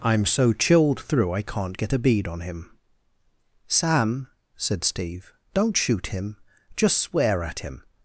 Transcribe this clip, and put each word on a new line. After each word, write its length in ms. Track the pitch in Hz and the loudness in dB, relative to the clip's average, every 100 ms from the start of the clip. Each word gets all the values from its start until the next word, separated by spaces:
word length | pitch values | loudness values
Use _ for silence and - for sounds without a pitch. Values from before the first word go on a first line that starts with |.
'I'm 240 | 117 110 | 2 2
so 280 | 101 - 123 | 2 2 2
chilled 460 | 110 - 170 151 135 | 2 4 4 4 0
through 320 | - 139 90 | -2 0 0
I 100 | 92 | -2
can't 380 | - 110 95 92 | -4 -6 -6 -4
get 160 | 107 | -2
a 60 | 135 | 2
bead 280 | 131 107 95 | 4 2 0
on 140 | 85 | -6
him.' 360 | 87 85 80 _ _ _ _ _ _ _ _ _ - | -8 -8 -12 _ _ _ _ _ _ _ _ _ -4
"'Sam,' 600 | - 165 156 110 127 131 _ _ | -2 2 2 2 -2 -8 _ _
said 300 | - - 95 | -10 -4 -2
Steve, 480 | - - 87 87 - _ _ | -2 -4 -8 -8 -14 _ _
'don't 240 | 190 226 - | 0 2 0
shoot 300 | - 101 - | 0 0 -2
him. 300 | 95 101 104 - _ _ - | -6 -6 -8 -20 _ _ 0
Just 220 | 214 - | 2 2
swear 460 | - 170 120 95 | -2 0 2 2
at 180 | 80 - | -2 -6
him. 260 | 76 65 - _ | -10 -10 -18 _